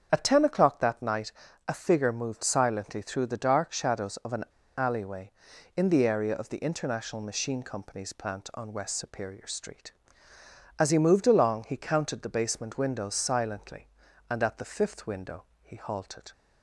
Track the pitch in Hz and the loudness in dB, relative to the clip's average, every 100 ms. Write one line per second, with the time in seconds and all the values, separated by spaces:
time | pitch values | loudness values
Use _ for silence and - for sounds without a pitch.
0 | _ - - 285 302 - 147 - 117 - | _ 0 4 4 4 6 4 6 0 0
1 | 117 107 107 _ - _ - - - 165 | -4 -4 -6 _ -20 _ -8 -6 2 4
2 | 127 117 117 110 - 139 127 107 104 107 | 4 0 -6 -4 0 2 2 0 -6 -10
3 | - 135 123 120 131 139 165 - 135 113 | -6 -4 -2 -2 2 2 2 -4 -2 -2
4 | 101 - 117 120 - _ _ - 127 120 | -4 -6 -8 -6 -8 _ _ -4 -2 -2
5 | 98 95 98 _ - - - - 190 160 | -6 -10 -14 _ -20 -20 -8 0 4 6
6 | 120 107 107 - 117 - 147 170 151 113 | 6 4 0 -2 -6 -6 -6 -4 -4 -4
7 | - 113 104 - - 131 123 101 - 98 | -6 -10 -8 -6 -4 -4 -6 -10 -10 -12
8 | 95 - 107 95 - - 110 104 98 - | -12 -8 -8 -8 -10 -12 -10 -8 -6 -8
9 | - - 95 98 - - - - - _ | -8 -10 -10 -10 -12 -12 -12 -18 -20 _
10 | _ _ _ - - - - - 151 160 | _ _ _ -20 -20 -20 -20 0 4 6
11 | 160 196 247 208 117 110 113 135 - 156 | 6 6 8 6 6 2 -6 -10 0 0
12 | 151 113 - 113 113 - 110 120 135 120 | 0 -6 -4 -2 -2 -4 -8 -2 -2 -2
13 | 101 - - 123 113 101 - - _ _ | -4 -4 0 0 -2 -6 -12 -18 _ _
14 | _ _ _ 117 113 - - - 208 - | _ _ _ -2 -2 -2 -14 -2 -2 -2
15 | - 98 92 85 _ _ _ 107 - 101 | -8 -8 -8 -12 _ _ _ -14 -8 -8
16 | 95 - - _ _ _ | -8 -16 -18 _ _ _